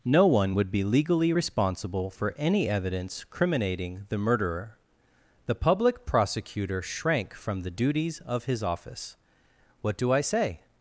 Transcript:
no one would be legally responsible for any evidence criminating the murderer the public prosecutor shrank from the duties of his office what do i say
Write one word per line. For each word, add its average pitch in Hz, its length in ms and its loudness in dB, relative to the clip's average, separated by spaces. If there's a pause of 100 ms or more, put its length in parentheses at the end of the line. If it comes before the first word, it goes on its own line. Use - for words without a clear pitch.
no 156 220 6
one 98 320 4
would 98 160 2
be 98 120 0
legally 160 500 2
responsible 95 800 -2
for - 260 -4
any 160 320 0
evidence 92 600 -4
criminating 95 800 -2
the 107 100 -2
murderer 104 580 0 (720)
the 117 80 0
public 226 500 2
prosecutor 98 800 0
shrank 143 500 -2
from 95 300 -6
the 90 80 -6
duties 147 560 -2
of 123 180 -4
his 117 180 -2
office - 540 -6 (640)
what 107 160 -2
do 123 160 0
i 139 80 4
say 151 380 -2 (220)